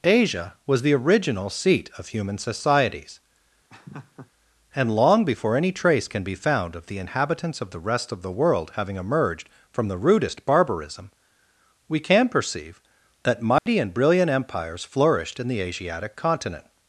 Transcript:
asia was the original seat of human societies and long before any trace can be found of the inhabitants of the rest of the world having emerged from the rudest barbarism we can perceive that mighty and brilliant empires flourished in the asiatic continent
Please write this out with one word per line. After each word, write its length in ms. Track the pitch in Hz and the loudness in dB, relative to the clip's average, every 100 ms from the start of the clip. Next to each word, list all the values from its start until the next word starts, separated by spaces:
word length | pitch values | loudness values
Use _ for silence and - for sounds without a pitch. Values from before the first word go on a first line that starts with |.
asia 520 | 170 226 214 90 87 - | 4 4 2 -2 -8 -12
was 160 | - 131 | -2 0
the 120 | 143 | 2
original 580 | 143 135 220 170 101 101 | 2 4 2 2 -4 -4
seat 400 | - 190 139 - | -2 2 2 0
of 120 | - - | -16 -8
human 320 | 110 98 101 | -6 -4 -4
societies 800 | - - 151 143 117 73 - - _ _ _ _ _ - - 143 - - - _ _ _ _ 143 | -6 -4 2 4 2 -4 -16 -20 _ _ _ _ _ -20 -18 -18 -18 -20 -20 _ _ _ _ -2
and 180 | 120 | 0
long 320 | 107 135 214 180 | 4 6 6 2
before 300 | 110 110 123 | 0 0 2
any 160 | 185 | 0
trace 360 | 185 175 135 - | 0 2 2 0
can 140 | 104 | -6
be 140 | 92 95 | -6 -4
found 400 | 151 135 87 85 | 0 0 -2 -10
of 100 | - | -10
the 140 | 98 | -10
inhabitants 600 | 90 127 147 160 170 - | -6 -4 -2 -2 -6 -8
of 120 | 98 | -10
the 80 | 90 | -6
rest 320 | 90 120 - | -2 -2 -4
of 100 | 98 | -8
the 80 | 92 | -8
world 440 | 92 165 107 78 - | 0 2 2 -2 -6
having 200 | 98 95 | -6 -6
emerged 540 | 92 151 117 82 - _ _ | -2 0 0 -2 -12 _ _
from 160 | - 107 | -4 -2
the 100 | 92 | 0
rudest 480 | 127 214 113 - - | 2 4 2 -4 2
barbarism 640 | 151 160 87 76 - 101 _ _ _ _ _ _ _ _ | 4 4 -2 -8 -14 -18 _ _ _ _ _ _ _ _
we 120 | 156 | -6
can 280 | - 196 254 | 4 4 6
perceive 560 | 139 - 87 78 - _ _ _ _ | 0 -2 -8 -12 -18 _ _ _ _
that 180 | - 117 | -2 0
mighty 380 | 113 135 - 220 | 2 2 4 0
and 160 | 107 98 | 0 2
brilliant 340 | 143 180 170 | 4 4 4
empires 540 | 135 131 95 82 85 | 0 -2 -6 -8 -10
flourished 560 | - 131 151 113 82 - | -6 2 4 2 -2 -8
in 80 | 123 | -4
the 120 | 117 | -4
asiatic 560 | 90 87 90 82 107 - | -4 -6 -8 -8 -10 -4
continent 500 | 165 160 107 76 _ _ | -2 -2 -4 -10 _ _